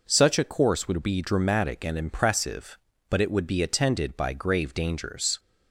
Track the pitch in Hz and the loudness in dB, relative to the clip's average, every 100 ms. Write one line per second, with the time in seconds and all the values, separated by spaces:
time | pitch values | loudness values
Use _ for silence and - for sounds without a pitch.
0 | - - 143 - 147 - 131 87 - 90 | 0 4 4 4 -2 2 2 2 0 -2
1 | 104 95 85 98 95 107 78 - 82 80 | 0 -2 0 2 2 2 0 -4 -4 -4
2 | 80 - 113 - - 50 - - _ _ | -4 0 0 2 -4 -8 -14 -20 _ _
3 | _ 95 101 101 87 92 82 - 139 120 | _ 0 2 0 0 0 0 2 0 0
4 | 71 - 67 65 92 92 76 - 82 82 | -2 -2 -4 -2 0 0 0 -2 -2 -4
5 | - - - - _ _ _ | -8 -6 -6 -6 _ _ _